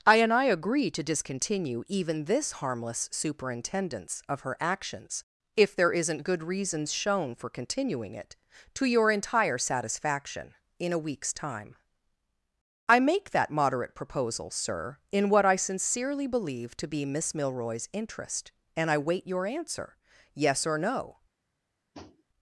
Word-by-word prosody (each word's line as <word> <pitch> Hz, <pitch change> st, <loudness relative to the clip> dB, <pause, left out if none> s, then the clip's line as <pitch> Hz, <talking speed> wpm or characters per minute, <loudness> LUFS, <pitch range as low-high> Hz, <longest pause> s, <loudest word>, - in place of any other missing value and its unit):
I 210 Hz, -, +12 dB
And 225 Hz, 0 st, +6 dB
I 250 Hz, +3 st, +6 dB
agree 230 Hz, -, +2 dB
to 160 Hz, -, -3 dB
discontinue 145 Hz, -, -1 dB
even 170 Hz, -5 st, -2 dB
this 290 Hz, -, +1 dB
harmless 120 Hz, -4 st, -3 dB
superintendence 150 Hz, +5 st, -4 dB
of -, -, -4 dB
her -, -, -5 dB
actions, -, -, -3 dB, 0.3 s
if 205 Hz, -1 st, +6 dB
there 175 Hz, -2 st, +5 dB
isn't 165 Hz, -3 st, 0 dB
good 180 Hz, -1 st, 0 dB
reasons 170 Hz, -4 st, -2 dB
shown 195 Hz, -, 0 dB
for 125 Hz, 0 st, -10 dB
continuing 245 Hz, -, -4 dB
it, -, -, -13 dB, 0.4 s
to 270 Hz, -, +1 dB
your 230 Hz, -3 st, +6 dB
entire 215 Hz, -, +2 dB
satisfaction, 135 Hz, +3 st, -2 dB, 0.2 s
in 175 Hz, +1 st, -2 dB
a 170 Hz, -, +1 dB
week's 155 Hz, -4 st, -3 dB
time. -, -, -8 dB, 1.1 s
I 230 Hz, +1 st, +11 dB
make 315 Hz, +10 st, +3 dB
that -, -, +2 dB
moderate -, -, +1 dB
proposal, -, -, -4 dB
sir, -, -, -4 dB
in 200 Hz, 0 st, +3 dB
what 205 Hz, -1 st, +7 dB
I 190 Hz, 0 st, +7 dB
sincerely 245 Hz, +9 st, 0 dB
believe 140 Hz, -, -4 dB
to 170 Hz, -, -5 dB
be 145 Hz, -2 st, -3 dB
Miss 150 Hz, +5 st, -1 dB
Milroy's 120 Hz, -6 st, -3 dB
interest, 215 Hz, +3 st, -6 dB, 0.2 s
and 160 Hz, -1 st, +1 dB
I 150 Hz, -, +5 dB
wait 170 Hz, +5 st, -1 dB
your 185 Hz, 0 st, -1 dB
answer, 320 Hz, -, -6 dB, 0.4 s
Yes 145 Hz, 0 st, +3 dB
or 155 Hz, -1 st, +1 dB
No." 215 Hz, +11 st, -3 dB
175 Hz, 145 wpm, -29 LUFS, 145-210 Hz, 1.1 s, I